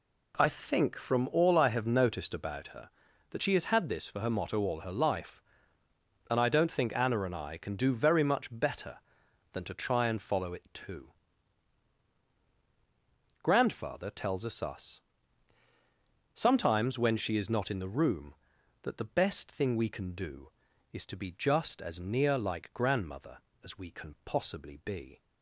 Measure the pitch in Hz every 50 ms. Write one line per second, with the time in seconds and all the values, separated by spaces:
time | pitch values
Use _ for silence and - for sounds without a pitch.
0 | _ _ _ _ _ _ - - 147 151 - - - - 277 233 156 - - -
1 | - - 131 123 127 143 - 165 175 180 180 165 143 127 110 120 107 117 120 127
2 | 131 117 - 101 - - - 80 - 78 73 71 73 - 60 60 57 - _ _
3 | _ _ _ _ _ _ - - - 196 196 180 - - 226 226 185 127 90 78
4 | - - - 101 101 117 117 107 87 - - 107 101 95 80 78 - 92 90 110
5 | 156 151 113 85 - - - - _ _ _ _ _ _ _ _ _ _ _ _
6 | _ _ _ _ _ - 117 120 120 120 120 151 170 160 - - 127 113 - 120
7 | 127 131 123 107 98 90 90 82 76 73 80 82 - 101 101 95 127 135 127 110
8 | 131 151 170 165 147 143 143 139 - - 120 117 143 143 123 - - - - -
9 | _ _ _ _ _ _ _ _ _ _ - 95 90 - - - - - 127 120
10 | 120 117 113 107 - - 101 95 92 90 90 90 _ _ _ - - - 92 76
11 | 64 - _ _ _ _ _ _ _ _ _ _ _ _ _ _ _ _ _ _
12 | _ _ _ _ _ _ _ _ _ _ _ _ _ _ _ _ _ _ _ _
13 | _ _ _ _ _ _ _ _ - 156 185 233 254 226 - - - 67 - -
14 | - 87 - - - 101 95 92 107 117 - - - 76 73 - - - - -
15 | _ _ _ _ _ _ _ _ _ _ _ _ _ _ _ _ _ _ _ _
16 | _ _ _ _ _ _ _ - - 240 269 247 - 143 110 107 110 131 127 127
17 | 117 113 113 107 - - 110 107 98 87 113 107 98 - 104 92 92 95 104 135
18 | 165 143 98 76 73 73 - _ _ _ _ _ _ _ _ _ - - - -
19 | 110 - _ 175 185 202 - - - - - - 147 127 120 113 117 107 - -
20 | 98 92 87 90 95 78 67 67 69 - _ _ _ _ _ _ _ _ - -
21 | - - - 92 98 90 82 - - 139 143 160 160 - - - - 87 82 87
22 | 87 95 110 131 143 143 143 131 107 98 87 85 - - _ - 120 131 139 123
23 | 90 76 69 67 - 60 64 - _ _ _ _ - - - - 92 85 _ -
24 | - 78 73 _ _ - - 143 - - - 80 71 73 71 71 _ 110 101 85
25 | 65 65 62 _ _ _ _ _